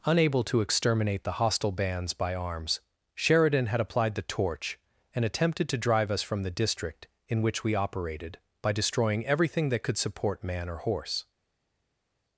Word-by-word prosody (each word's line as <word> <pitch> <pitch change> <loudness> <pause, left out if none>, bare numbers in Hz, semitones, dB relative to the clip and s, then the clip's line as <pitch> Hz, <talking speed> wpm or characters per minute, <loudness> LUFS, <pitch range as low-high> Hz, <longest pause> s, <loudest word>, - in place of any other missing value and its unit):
Unable 155 -5 +4
to 115 +2 +2
exterminate 105 -1 +2
the - - -2
hostile 110 -2 +2
bands 90 -2 -2
by 90 0 -2
arms, 85 -3 -2 0.3
Sheridan 155 -5 +5
had 120 +2 0
applied 115 0 0
the 110 - -4
torch - - -3 0.3
and 120 - 0
attempted 165 - 0
to 135 - 0
drive 110 -3 +2
us 100 -2 0
from 110 -2 -3
the 95 - -3
district 110 +5 -2 0.2
in 110 -1 0
which 110 -1 0
we 110 -2 +1
operated 85 -4 -4 0.2
by 105 - +3
destroying 110 +1 +1
everything 150 +1 +2
that 120 -3 0
could 120 -4 -1
support 105 -2 -2
man 90 -1 -5
or 85 - -7
horse. - - -2
110 Hz, 165 wpm, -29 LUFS, 95-120 Hz, 0.3 s, Sheridan